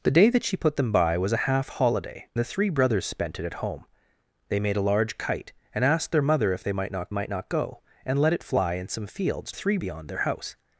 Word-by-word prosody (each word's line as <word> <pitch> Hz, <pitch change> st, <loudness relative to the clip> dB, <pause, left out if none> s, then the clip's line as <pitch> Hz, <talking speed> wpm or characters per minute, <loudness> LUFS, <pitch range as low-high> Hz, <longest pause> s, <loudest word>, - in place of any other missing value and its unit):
The -, -, +4 dB
day 175 Hz, -, +9 dB
that 245 Hz, 0 st, +2 dB
she 190 Hz, -, 0 dB
put 155 Hz, -4 st, +1 dB
them 130 Hz, -6 st, +1 dB
by 85 Hz, -4 st, +4 dB
was 95 Hz, +4 st, 0 dB
a 115 Hz, -, +2 dB
half 135 Hz, -1 st, +1 dB
holiday, 120 Hz, -2 st, -1 dB
the 120 Hz, -, +3 dB
three 200 Hz, -, 0 dB
brothers 130 Hz, -, +2 dB
spent -, -, -4 dB
it -, -, -4 dB
at -, -, -6 dB
home. -, -, -5 dB, 0.6 s
They 100 Hz, -, 0 dB
made 105 Hz, 0 st, 0 dB
a 100 Hz, -, +1 dB
large 105 Hz, +2 st, +1 dB
kite, -, -, -4 dB, 0.2 s
and 125 Hz, -, 0 dB
asked 160 Hz, +5 st, +3 dB
their 155 Hz, -3 st, +4 dB
mother 140 Hz, -10 st, +3 dB
if 90 Hz, -, -7 dB
they 100 Hz, -, 0 dB
might 95 Hz, +1 st, -3 dB
not 95 Hz, +1 st, -5 dB
might 100 Hz, 0 st, -3 dB
not -, -, -5 dB
go -, -, -3 dB, 0.2 s
and 130 Hz, +2 st, 0 dB
let 155 Hz, +3 st, +5 dB
it -, -, -4 dB
fly 90 Hz, -2 st, +1 dB
in 90 Hz, +1 st, -5 dB
some 110 Hz, -2 st, -4 dB
fields 185 Hz, -, -3 dB
three 200 Hz, +1 st, 0 dB
beyond 80 Hz, -, -7 dB
their -, -, -6 dB
house. -, -, -2 dB
120 Hz, 250 wpm, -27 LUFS, 100-155 Hz, 0.6 s, day